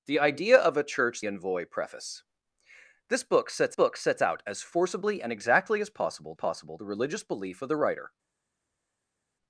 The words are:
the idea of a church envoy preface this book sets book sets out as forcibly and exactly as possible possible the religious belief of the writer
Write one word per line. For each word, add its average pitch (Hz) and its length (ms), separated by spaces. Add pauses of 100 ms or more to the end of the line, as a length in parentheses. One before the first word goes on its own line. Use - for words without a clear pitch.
the 147 120
idea 151 380
of 156 200
a 143 60
church 120 420
envoy 92 400
preface - 580 (880)
this 233 140
book - 260
sets - 260
book 147 260
sets 143 260
out 87 240
as 101 160
forcibly 185 640
and 117 100
exactly 120 480
as 208 80
possible 80 460
possible 80 460
the 101 80
religious 110 400
belief 98 360
of 135 60
the 147 80
writer 113 380 (1400)